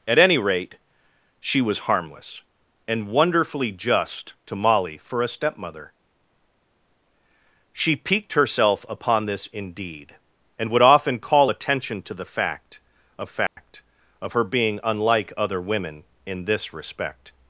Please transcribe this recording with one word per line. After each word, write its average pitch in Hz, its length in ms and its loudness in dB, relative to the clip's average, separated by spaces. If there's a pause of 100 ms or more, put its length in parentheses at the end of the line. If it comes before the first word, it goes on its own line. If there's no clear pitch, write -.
At 117 120 4
any 180 180 6
rate, 98 400 -2 (600)
she - 220 -2
was 107 260 -2
harmless, 80 560 -4 (440)
and 113 220 -4
wonderfully 147 640 0
just 95 640 -2 (120)
to - 80 -8
Molly 98 420 2
for 120 240 -6
a 120 60 0
stepmother. 85 680 -8 (1800)
She - 240 0
piqued - 380 -4
herself 113 560 2
upon 110 380 0
this 101 200 -6
indeed, 90 680 -12 (420)
and 113 140 -4
would 117 100 6
often 131 380 8
call 143 320 4
attention 123 540 -4
to 104 120 -12
the 90 100 -8
fact - 560 -6 (380)
of 101 120 -10
fact - 580 -6 (380)
of 95 120 -8
her 147 100 2
being 110 400 0
unlike 110 520 0
other 98 260 -2
women 90 420 -6 (220)
in 92 200 -8
this 104 280 -4
respect. - 600 -10 (180)